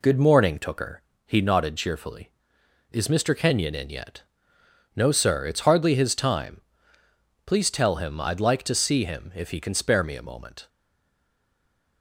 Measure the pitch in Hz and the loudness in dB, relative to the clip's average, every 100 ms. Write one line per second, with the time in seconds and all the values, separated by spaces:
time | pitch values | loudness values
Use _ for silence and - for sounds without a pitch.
0 | 135 135 147 147 95 76 - - - - | 4 4 6 6 6 0 -8 -8 -10 -10
1 | _ _ _ 107 101 98 80 76 98 78 | _ _ _ 0 4 2 2 -4 -4 -6
2 | - - 85 _ _ _ _ _ _ 120 | -8 -16 -20 _ _ _ _ _ _ -4
3 | 104 160 - 143 165 123 78 73 71 69 | 0 0 0 0 2 2 -2 -4 -8 -10
4 | - - _ _ _ _ _ _ _ - | -12 -18 _ _ _ _ _ _ _ 0
5 | 131 143 107 76 71 - - 170 165 131 | 2 4 2 0 -4 0 4 4 4 2
6 | 127 - 135 90 - - _ _ _ _ | 0 0 -2 -2 -6 -16 _ _ _ _
7 | _ _ _ _ - - 190 - 117 80 | _ _ _ _ -4 -2 -2 0 0 0
8 | 82 76 69 90 110 131 - 123 - 143 | -6 -4 -4 0 0 0 -2 -2 0 0
9 | 87 82 85 87 87 85 - 95 - 107 | -2 -6 -10 -10 -8 -6 -4 -4 2 2
10 | 80 65 65 60 - - - _ _ _ | 2 -8 -12 -16 -16 -20 -20 _ _ _
11 | _ _ _ _ _ _ _ _ _ _ | _ _ _ _ _ _ _ _ _ _